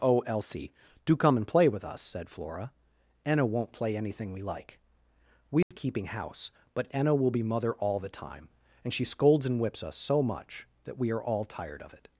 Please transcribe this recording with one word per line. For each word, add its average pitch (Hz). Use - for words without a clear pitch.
"Oh, 123
Elsie, -
do 160
come 143
and 107
play 170
with 104
us," -
said -
Flora; 82
"Enna 147
won't 113
play 110
anything 107
we 95
like. 92
We've 156
keeping 107
house, -
but 123
Enna 147
will 131
be 117
mother 113
all 101
the 95
time, -
and -
she 127
scolds 143
and 123
whips 110
us 78
so 147
much -
that -
we 117
are 113
all 110
tired 76
of 69
it." -